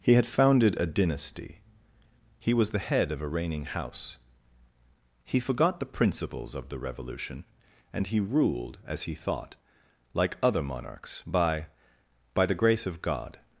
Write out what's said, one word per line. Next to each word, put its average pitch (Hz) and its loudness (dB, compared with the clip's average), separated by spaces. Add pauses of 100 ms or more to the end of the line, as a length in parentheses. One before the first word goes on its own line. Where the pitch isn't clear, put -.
He 123 6
had 120 6
founded 135 6
a 87 0
dynasty. - -2 (800)
He 117 0
was 113 4
the 101 -2
head 98 0
of 71 -4
a 76 -4
reigning 80 -2
house. - -8 (1040)
He - 0
forgot 143 0
the - -4
principles 65 -2
of 67 -8
the 67 -8
Revolution, 64 -8 (480)
and 98 -4
he 107 0
ruled, 98 -2
as 78 -4
he 82 -4
thought, 76 -6 (560)
like 90 0
other 104 2
monarchs, 62 -10
by 82 0 (680)
by 95 4
the 92 0
grace 113 2
of 82 -6
God. 64 -4 (180)